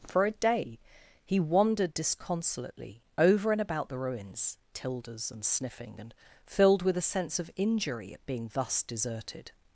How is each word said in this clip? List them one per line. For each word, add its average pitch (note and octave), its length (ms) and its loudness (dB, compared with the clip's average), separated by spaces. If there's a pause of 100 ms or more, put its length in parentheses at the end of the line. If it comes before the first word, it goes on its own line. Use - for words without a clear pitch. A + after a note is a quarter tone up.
For F#3+ 180 4
a G#3+ 60 0
day A3 480 0 (440)
he F#3+ 160 2
wandered F#3+ 540 4
disconsolately - 1080 -6 (140)
over G3 340 6
and G#3+ 100 2
about D#3+ 280 -4
the B2+ 100 -6
ruins, A2+ 580 -6 (160)
tildes A#2+ 580 -6
and A2 140 -10
sniffing, A#2 540 -4
and A2+ 140 -14 (320)
filled G3 360 6
with F3+ 160 2
a F3 100 -2
sense F3+ 300 -4
of E3+ 180 -4
injury D#3+ 580 -2
at - 120 -18
being A#2 280 -4
thus - 280 -2
deserted. A2+ 680 -6 (240)